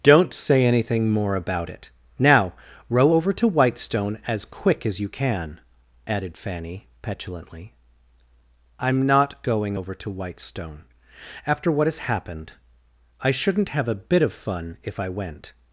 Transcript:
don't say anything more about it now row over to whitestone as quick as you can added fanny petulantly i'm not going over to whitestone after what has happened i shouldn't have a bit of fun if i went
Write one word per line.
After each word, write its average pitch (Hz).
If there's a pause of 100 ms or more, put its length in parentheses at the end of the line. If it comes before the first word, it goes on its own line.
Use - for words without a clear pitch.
don't 151
say 131
anything 113
more 104
about 87
it - (280)
now 123 (360)
row 131
over 165
to 233
whitestone 120
as 110
quick -
as 95
you 101
can 90 (460)
added 95
fanny 87 (160)
petulantly 90 (1040)
i'm 131
not 139
going 104
over 95
to -
whitestone 85 (600)
after 151
what 151
has 160
happened 85 (680)
i 131
shouldn't 185
have 139
a 117
bit 165
of 120
fun 85
if 104
i 95
went 92 (180)